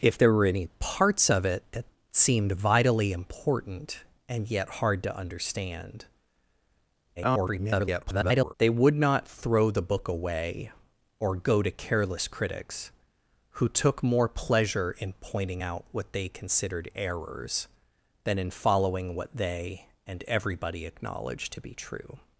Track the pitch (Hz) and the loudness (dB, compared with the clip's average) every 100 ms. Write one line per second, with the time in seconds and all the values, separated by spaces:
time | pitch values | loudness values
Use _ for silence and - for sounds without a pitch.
0 | 120 - 120 107 101 95 82 _ - - | 4 6 6 8 4 2 -4 _ -8 2
1 | 196 202 - 98 92 90 - 117 - _ | 2 4 4 4 2 -2 -6 -10 -10 _
2 | _ - - 117 101 92 104 113 123 113 | _ 2 4 4 2 0 4 6 6 4
3 | 101 87 90 - - 127 - 87 - - | 0 -2 -8 -4 -2 -2 -4 -12 -10 -14
4 | - _ - 120 107 107 95 - 113 98 | -16 _ -8 -6 -2 -4 -4 -2 0 0
5 | 98 - 92 85 - - 92 85 95 113 | -2 -6 -8 -6 -6 -6 -6 -8 -12 -14
6 | - _ _ _ _ _ _ _ _ _ | -18 _ _ _ _ _ _ _ _ _
7 | _ - 92 127 92 95 101 101 95 87 | _ -4 0 2 2 -2 0 2 2 -2
8 | - 98 90 127 - - 113 117 135 147 | -2 0 2 2 2 2 2 6 4 6
9 | 147 135 - - 123 110 110 104 87 98 | 2 2 -2 -8 2 4 4 2 0 -2
10 | - 85 87 82 85 90 110 - _ _ | 0 -4 -2 -2 -4 -6 -10 -14 _ _
11 | _ _ 104 92 135 104 92 - - 110 | _ _ -2 0 2 2 2 -4 0 0
12 | 98 87 - - 101 - - - - _ | 0 -2 -6 -4 -6 -6 -10 -12 -14 _
13 | _ _ _ _ _ - 120 - 143 - | _ _ _ _ _ -2 0 4 2 2
14 | 127 120 117 - - 113 110 104 87 - | 2 4 2 0 2 2 2 0 -4 -4
15 | 98 - - 104 92 90 90 87 - 110 | -8 -8 -6 -4 -4 -4 -6 -6 -6 -8
16 | - 98 92 - 98 - 98 87 82 - | -4 -6 -6 -8 -4 -2 -2 -4 -6 -6
17 | 98 87 - - - - - _ _ _ | -4 -4 -6 -10 -6 -6 -8 _ _ _
18 | _ _ - 98 90 - 110 98 95 92 | _ _ -2 -2 -2 0 2 4 2 -2
19 | 90 87 - 123 92 87 90 92 - _ | -4 -6 -8 -4 -4 -4 -8 -10 -16 _
20 | - 90 - 113 104 85 85 85 82 - | -12 -12 -2 -2 -2 -4 -6 -6 -10 -10
21 | - - 60 65 - - - - - 52 | -10 -6 -6 -6 -8 -10 -12 -14 -10 -10
22 | - - _ | -12 -18 _